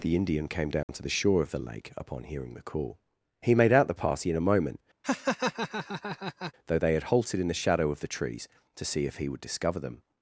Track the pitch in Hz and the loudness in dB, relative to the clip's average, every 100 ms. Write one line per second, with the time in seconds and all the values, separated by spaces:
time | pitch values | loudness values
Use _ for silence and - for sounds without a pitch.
0 | 82 87 92 76 76 - 76 78 73 - | 2 2 2 0 -2 -4 -2 -2 -4 -8
1 | 71 - 101 92 73 69 60 53 - - | -4 0 4 4 2 -4 -8 -12 -12 -12
2 | - 65 62 71 62 60 - 78 64 - | -10 -10 -8 -10 -8 -12 -8 -6 -6 -8
3 | _ _ _ _ - 117 117 127 - - | _ _ _ _ 4 6 8 6 6 0
4 | 80 69 90 82 90 101 73 - _ _ | 0 0 0 2 4 4 2 -6 _ _
5 | - - - 214 - - 226 214 - 202 | -4 -2 -2 0 -2 -2 -6 -6 -8 -10
6 | 208 - 196 - 175 _ - 82 82 80 | -8 -8 -10 -8 -12 _ -2 2 4 2
7 | - 123 113 95 87 82 - 85 76 71 | 2 2 2 -2 0 0 2 4 2 0
8 | - - 65 57 - _ _ - - 78 | -6 -6 -6 -6 -14 _ _ -10 -4 -2
9 | 69 - 71 67 - - 85 87 67 58 | -2 -2 -6 -6 -8 -2 -2 -2 -10 -12
10 | _ _ | _ _